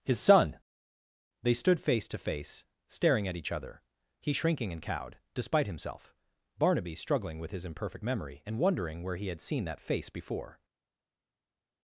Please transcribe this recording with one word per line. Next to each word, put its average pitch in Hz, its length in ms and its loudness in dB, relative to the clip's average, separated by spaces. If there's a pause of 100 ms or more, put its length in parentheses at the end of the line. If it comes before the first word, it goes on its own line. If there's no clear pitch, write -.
His 127 160 2
son! 139 400 6 (840)
They 123 100 4
stood 180 260 4
face 120 280 0
to - 100 -6
face, - 480 -4 (220)
staring 120 400 2
at 90 80 -2
each 82 160 -4
other. 69 320 -6 (360)
He 147 140 -2
shrinking 135 380 0
and 82 100 -6
cowed, 69 360 -6 (160)
despite 131 340 0
himself; - 480 -8 (420)
Barnaby 113 380 2
struggling 98 440 -2
with 82 120 -6
his 90 140 -6
imperfect 90 400 -6
memory, 85 420 -4
and 113 140 -4
wondering 95 440 0
where 92 140 -2
he 98 100 -4
had 87 140 -4
seen 123 240 -2
that 80 140 -6
face 104 300 -4
before. 85 500 -8 (1300)